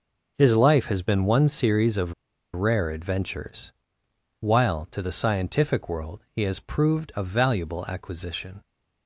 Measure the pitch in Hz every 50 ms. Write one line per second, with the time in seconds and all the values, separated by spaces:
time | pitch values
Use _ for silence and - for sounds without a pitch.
0 | _ _ _ _ _ _ _ - 143 127 113 110 120 147 156 135 - - 104 92
1 | 90 - 104 98 95 98 113 131 147 147 - - - 110 107 107 113 117 107 101
2 | 90 87 85 _ _ _ _ _ _ _ - 87 95 110 117 107 87 80 78 80
3 | 85 92 95 95 92 - - - - - - - - - _ _ _ _ _ _
4 | _ _ _ _ _ _ _ _ - 104 110 120 127 107 85 78 80 _ - 104
5 | 90 92 - - - 113 104 95 92 90 - 147 151 - - 101 - - 85 80
6 | 82 82 87 - _ _ _ 117 104 98 95 - _ - - - 151 156 156 156
7 | 160 - - 107 98 92 92 120 127 135 120 92 82 78 85 82 90 - 95 90
8 | - - 90 85 90 87 82 - - 95 95 101 _ _ _ _ _ _ _ _
9 | _